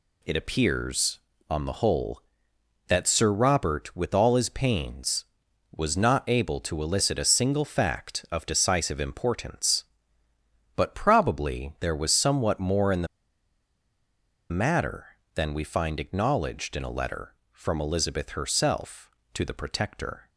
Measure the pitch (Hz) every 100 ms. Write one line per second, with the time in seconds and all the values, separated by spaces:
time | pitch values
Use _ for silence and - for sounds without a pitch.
0 | _ _ - 80 - - 110 62 62 64
1 | - - _ _ _ 76 69 - 110 78
2 | 55 57 _ _ _ _ _ _ - 90
3 | - - 110 101 127 143 120 73 - 85
4 | 87 98 117 123 113 - 131 98 65 65
5 | - - - _ _ _ _ - 78 85
6 | 117 131 - 120 92 69 - 80 78 98
7 | - 71 71 - 123 143 147 - 101 -
8 | - - - 85 - 78 - 90 - 69
9 | 69 - 123 113 - - - - - _
10 | _ _ _ _ _ _ _ - 90 -
11 | - 226 151 73 73 62 69 - 85 76
12 | 78 - 139 143 110 - 92 101 98 92
13 | 87 _ _ _ _ _ _ _ _ _
14 | _ _ _ _ _ 85 123 165 78 -
15 | - _ _ - 78 76 78 90 82 73
16 | 73 92 113 139 69 53 - 73 64 62
17 | 64 - - _ _ _ - 80 76 85
18 | 78 78 - - 67 - 151 101 - -
19 | - _ _ - 110 - 67 - 107 -
20 | - - _